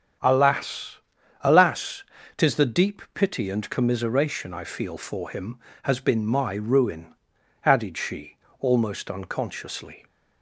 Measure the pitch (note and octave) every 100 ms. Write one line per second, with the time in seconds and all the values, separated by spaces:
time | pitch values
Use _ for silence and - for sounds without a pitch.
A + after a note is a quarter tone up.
0 | _ _ C3 C3 C#3 C#3 - - - -
1 | _ _ _ _ C3+ D#3+ F3 A#2 - -
2 | - - - - D#3 - C#3 A2+ G3+ G3+
3 | - - G3 - F#2+ G#2 G2+ - A#2+ A#2+
4 | A2+ B2+ D#3 - F#2+ F2 E2+ - G2 E2
5 | - G2 E2+ G2+ F#2 B2 - - - C3
6 | - A2+ G#2+ C3+ A#2+ G2+ G#2+ C3+ A#2 E2
7 | D#2+ _ _ _ _ _ D#3 C3 G#2 -
8 | - D#2 D2 _ _ _ C3 B2 G#2+ G2
9 | - F#2+ F#2 - A2 - - - - -
10 | _ _ _ _